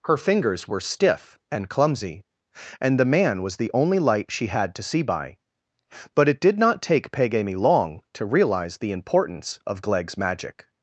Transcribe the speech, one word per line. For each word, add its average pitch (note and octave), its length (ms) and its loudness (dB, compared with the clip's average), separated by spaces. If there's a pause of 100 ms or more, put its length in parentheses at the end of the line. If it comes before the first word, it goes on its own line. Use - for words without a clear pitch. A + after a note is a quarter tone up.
Her D#3 120 2
fingers C3+ 500 0
were G2+ 140 -4
stiff - 560 -2 (140)
and G2 180 -4
clumsy G#2 540 -2 (560)
and C3 200 2
the B2+ 60 6
man C3 360 2
was F#2 160 -6
the A2+ 160 -2
only E3+ 260 2
light A2+ 320 2
she - 160 -4
had G2 280 -2
to - 80 -10
see - 180 -2
by, E2 360 -6 (800)
but D3 140 6
it C#3 120 0
did G#3 160 4
not A3+ 240 2
take D3 300 0
Peg B2 220 0
Amy G2+ 220 0
long G2 460 2 (120)
to - 120 -6
realize G2+ 520 0
the G#2+ 140 -4
importance F#2 760 -2
of G2 180 -6
Glegg's F2+ 360 -2
magic. F#2 480 -6 (180)